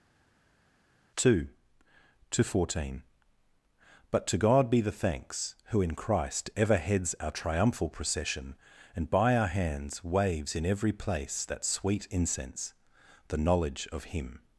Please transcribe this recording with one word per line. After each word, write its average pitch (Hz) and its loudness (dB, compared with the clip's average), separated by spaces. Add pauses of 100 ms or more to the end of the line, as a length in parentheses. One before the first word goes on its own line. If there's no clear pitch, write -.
(1160)
Two 87 4 (840)
to - 2
fourteen 76 0 (1040)
But - 0
to 98 0
God 117 6
be 120 6
the 104 0
thanks - -4 (100)
who 107 2
in 82 0
Christ - -2
ever 107 4
heads 95 0
our 76 -4
triumphal 85 0
procession, 71 -6 (400)
and 82 -4
by 117 4
our 110 2
hands 78 -4
waves 87 0
in 82 -2
every 101 0
place - -4
that - -8
sweet - -2
incense, 78 -2 (540)
the 78 -2
knowledge 80 0
of 80 -10 (100)
Him. 65 -8 (160)